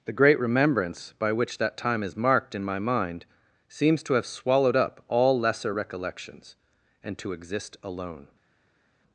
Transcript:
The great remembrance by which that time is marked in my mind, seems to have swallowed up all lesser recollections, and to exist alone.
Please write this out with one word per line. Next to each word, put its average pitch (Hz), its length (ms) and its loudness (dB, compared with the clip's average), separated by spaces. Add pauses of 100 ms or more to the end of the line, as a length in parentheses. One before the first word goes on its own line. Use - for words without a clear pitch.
The 117 80 -6
great 139 260 6
remembrance 120 800 0
by 107 120 0
which - 280 -2
that - 180 -2
time 117 240 -2
is 95 160 -6
marked 123 380 2
in 98 80 -4
my 98 160 -4
mind, 98 460 -2 (440)
seems 151 340 2
to 139 120 0
have 117 100 2
swallowed 131 500 2
up - 320 0
all 127 320 2
lesser 113 360 -2
recollections, - 840 -8 (480)
and 104 140 -8
to 98 160 -8
exist 85 500 -8
alone. 90 460 -10 (840)